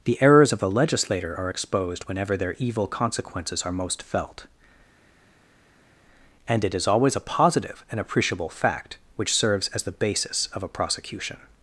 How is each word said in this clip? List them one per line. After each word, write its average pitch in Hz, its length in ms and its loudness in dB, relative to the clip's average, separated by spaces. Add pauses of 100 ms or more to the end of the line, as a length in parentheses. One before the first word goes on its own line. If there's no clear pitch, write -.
The - 160 0
errors 147 320 10
of 107 120 -2
a 98 40 0
legislator 95 680 0
are 92 120 -4
exposed 92 580 -4
whenever 98 340 -2
their 92 220 -2
evil 113 300 -2
consequences - 760 -4
are 90 80 -6
most 92 320 -6
felt, - 440 -6 (2000)
and 113 160 2
it 98 100 0
is 92 140 -2
always 117 300 4
a - 40 -2
positive - 720 0
and 107 80 -6
appreciable 92 500 -2
fact - 500 -4 (180)
which - 180 -2
serves 101 340 0
as - 140 -6
the 120 80 -6
basis - 640 -2
of 98 100 -6
a 90 60 -8
prosecution. - 680 -6 (240)